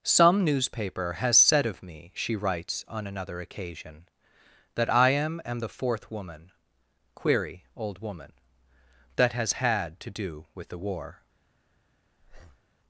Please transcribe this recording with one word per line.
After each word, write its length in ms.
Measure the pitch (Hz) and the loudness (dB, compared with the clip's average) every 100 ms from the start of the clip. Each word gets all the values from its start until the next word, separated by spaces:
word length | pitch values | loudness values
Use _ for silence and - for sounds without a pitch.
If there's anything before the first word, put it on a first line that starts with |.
"Some 400 | - - 170 196 | 2 8 8 8
newspaper 680 | 175 139 - - 101 92 87 | 4 2 0 -2 -4 -2 -4
has 240 | 85 123 120 | -2 4 6
said 300 | - 147 120 | 8 4 2
of 160 | 98 | -4
me," 300 | 90 80 85 | -12 -14 -14
she 240 | - - 110 | -8 -2 0
writes 480 | 98 87 85 - - | 0 -2 -4 -10 -6
on 180 | 113 | -6
another 360 | 101 98 92 90 | -6 -6 -6 -8
occasion, 680 | 87 - 90 80 - 78 85 _ _ _ _ _ _ | -8 -8 -8 -8 -12 -16 -20 _ _ _ _ _ _
"that 140 | - 117 | -2 2
I 200 | 117 127 | 4 4
am 320 | 143 156 165 | 4 -2 -6
am 140 | 120 120 | -6 -6
the 140 | 113 | -6
fourth 420 | - 127 110 - | -4 -2 -2 -6
woman 400 | 107 92 78 85 _ _ _ _ _ _ | -10 -8 -14 -18 _ _ _ _ _ _
(query, 500 | - 156 123 85 87 _ - | -4 0 0 0 -10 _ -8
Old 220 | 107 95 | -6 -6
Woman) 340 | 107 87 73 _ _ _ _ _ _ _ _ | -8 -10 -14 _ _ _ _ _ _ _ _
that 160 | - 123 | 2 2
has 220 | 117 117 | 2 -2
had 480 | - 127 107 85 82 | 0 0 0 -2 -8
to 100 | - | -10
do 360 | 104 95 78 - | -6 -6 -6 -12
with 140 | - 85 | -12 -10
the 120 | 87 | -6
war. 440 | 101 87 76 78 _ _ _ _ _ _ _ _ _ _ - - - - _ _ | -4 -4 -8 -14 _ _ _ _ _ _ _ _ _ _ -20 -20 -20 -20 _ _